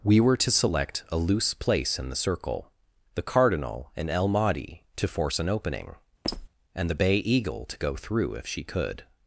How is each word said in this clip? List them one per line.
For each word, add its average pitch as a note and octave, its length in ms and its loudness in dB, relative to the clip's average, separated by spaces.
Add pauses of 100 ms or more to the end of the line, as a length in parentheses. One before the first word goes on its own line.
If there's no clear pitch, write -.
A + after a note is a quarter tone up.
We G#2 160 8
were B2 180 6
to - 120 0
select - 600 0
a E2 80 0
loose F#2 360 2
place - 460 -2
in C2 100 -6
the B1+ 60 -8
circle, - 560 -4 (420)
the - 80 -4
Cardinal D2 760 0
and D#2+ 140 -4
El F2+ 180 0
Mahdi G2+ 560 0 (120)
to - 120 -2
force D2+ 300 -2
an E2 100 -2
opening, B1+ 460 -4 (840)
and F2 120 -2
the E2 60 0
Bay F#2+ 220 4
Eagle G2+ 480 0
to - 120 -12
go C#2+ 200 -2
through E2 400 -2
if A#1+ 100 -10
she - 160 -8
could. C#2+ 400 -4 (240)